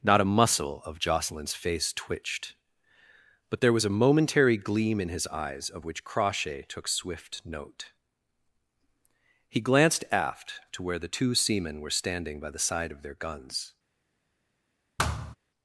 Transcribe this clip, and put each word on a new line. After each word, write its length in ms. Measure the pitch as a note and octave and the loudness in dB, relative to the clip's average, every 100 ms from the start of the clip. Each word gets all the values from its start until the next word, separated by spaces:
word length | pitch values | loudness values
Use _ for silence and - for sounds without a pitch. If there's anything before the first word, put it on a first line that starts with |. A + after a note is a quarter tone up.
Not 180 | G#2 G#2 | 8 6
a 40 | |
muscle 560 | G2 G#2 A#2 - C#2+ C#2+ | 6 6 6 4 -2 -6
of 140 | D#2+ D#2 | -10 -4
Jocelyn's 560 | E2+ D#2+ - D#2 C#2+ | 0 0 0 -8 -10
face 400 | - F2+ E2 - | -6 -4 -2 -4
twitched, 600 | - - F2 - - - - _ _ _ _ _ - _ _ _ | -6 -6 -8 -6 -10 -10 -16 _ _ _ _ _ -20 _ _ _
but 100 | - | 2
there 120 | B2 | 4
was 120 | A2+ | 4
a 40 | A2 | 2
momentary 680 | G2+ B2+ D3+ D#3 D3 C3 A2 | 4 6 6 4 4 4 4
gleam 420 | G2 G#2 A2 G#2+ | 0 0 2 0
in 100 | F2 | -2
his 180 | E2+ - | -4 -6
eyes 420 | D#2 D2 C#2 - | -4 -6 -6 -10
of 160 | E2+ | -8
which 220 | E2 - | -10 -10
Crawshay 560 | - - G2+ - - C#2 - | -4 0 0 0 -6 -8 -10
took 180 | - - | -10 -4
swift 540 | - F2 E2 - - | -4 -4 -8 -10 -14
note. 480 | - D#2 D2 - - _ _ _ _ _ _ _ _ _ _ _ _ _ _ _ _ | -10 -10 -10 -14 -18 _ _ _ _ _ _ _ _ _ _ _ _ _ _ _ _
He 100 | C3 | -2
glanced 460 | A2 C3+ D#3+ - - | 4 6 6 4 0
aft 520 | G2+ D2 - - - _ | 0 0 -4 -16 -16 _
to 120 | - | -8
where 160 | F2+ F2 | -4 -4
the 100 | E2+ | -4
two 260 | - B2+ | -2 0
seamen 460 | A#2+ - G#2 E2 D2+ | 0 0 0 -2 -8
were 80 | D2 | -4
standing 500 | - G2 F2+ D#2 D2 | -4 -2 -4 -6 -8
by 100 | D2+ | -10
the 100 | D2 | -4
side 340 | - E2+ E2 | -4 -2 -4
of 80 | C#2+ | -8
their 140 | D2 | -14
guns. 580 | C#2+ D#2+ D2+ B1+ - - _ _ _ _ _ _ _ _ _ _ _ _ - - - - - _ _ | -10 -8 -8 -10 -10 -10 _ _ _ _ _ _ _ _ _ _ _ _ -4 -2 -2 -10 -16 _ _